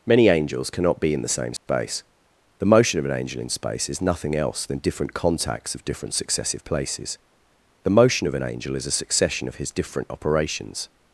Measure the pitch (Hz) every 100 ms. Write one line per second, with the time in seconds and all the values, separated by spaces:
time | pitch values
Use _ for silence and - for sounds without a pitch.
0 | - 117 110 85 76 64 67 - 87 -
1 | 78 76 60 - 60 60 - 64 57 -
2 | _ _ _ _ _ _ 98 110 117 85
3 | 69 65 64 62 60 - 60 58 - 71
4 | 90 87 76 76 69 - - 71 87 -
5 | 73 - 85 82 - 57 - - - 65
6 | 57 - - - 60 - - 73 69 -
7 | - - _ _ _ _ _ _ 92 104
8 | 123 - 85 67 64 60 67 67 69 -
9 | - - 87 - 64 - 71 - 82 67
10 | 64 - 76 78 78 - 50 50 - _
11 | _